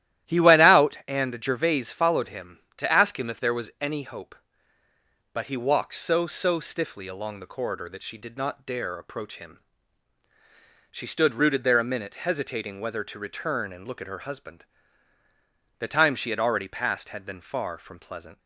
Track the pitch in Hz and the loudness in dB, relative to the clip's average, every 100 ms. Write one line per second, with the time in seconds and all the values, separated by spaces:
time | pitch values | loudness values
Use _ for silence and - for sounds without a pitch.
0 | _ _ _ 175 170 160 165 180 143 - | _ _ _ 6 10 10 10 10 6 0
1 | - 139 131 120 135 123 165 147 117 - | -6 -2 -2 -2 -2 0 2 0 -2 0
2 | 170 160 117 101 90 87 _ - - 170 | 2 2 -2 -8 -14 -20 _ -8 2 4
3 | 202 - 117 110 123 120 107 _ 143 151 | 4 0 -6 -2 0 0 -6 _ -4 -4
4 | 135 117 90 - _ _ _ _ _ _ | -6 -12 -12 -20 _ _ _ _ _ _
5 | _ _ _ 117 120 131 123 143 - - | _ _ _ -8 -6 -4 2 2 0 -10
6 | - 170 170 - 180 170 - - 160 - | 0 0 0 -2 -2 -2 -4 -6 -6 -6
7 | 92 95 107 101 90 - 117 92 87 92 | -10 -6 -6 -8 -12 -6 -4 -4 -4 -6
8 | - 107 117 120 135 - - 123 98 87 | -8 -10 -12 -4 -4 -4 -6 -4 -4 -6
9 | - 120 107 - 85 - _ _ _ _ | -8 -8 -8 -12 -16 -18 _ _ _ _
10 | _ _ _ _ _ _ _ _ _ - | _ _ _ _ _ _ _ _ _ -12
11 | 120 - 156 117 147 139 123 120 117 127 | -8 2 2 4 2 2 4 4 2 -4
12 | 101 - 175 147 135 120 104 98 113 107 | -6 -6 -4 -4 -4 -6 -8 -8 -6 -6
13 | 101 107 101 - 165 131 101 90 104 127 | -8 -8 -10 -6 -4 -4 -4 -8 -12 -10
14 | 95 92 135 139 80 85 - _ _ _ | -10 -10 -8 -10 -12 -20 -20 _ _ _
15 | _ _ _ _ _ _ _ _ 113 147 | _ _ _ _ _ _ _ _ -4 2
16 | 156 127 120 104 117 107 98 - 120 95 | 2 2 -4 0 2 0 -4 -4 -4 -4
17 | - 104 98 92 - 135 98 85 - 90 | -8 -12 -12 -14 -8 -6 -6 -8 -14 -20
18 | - 90 85 - | -12 -14 -14 -20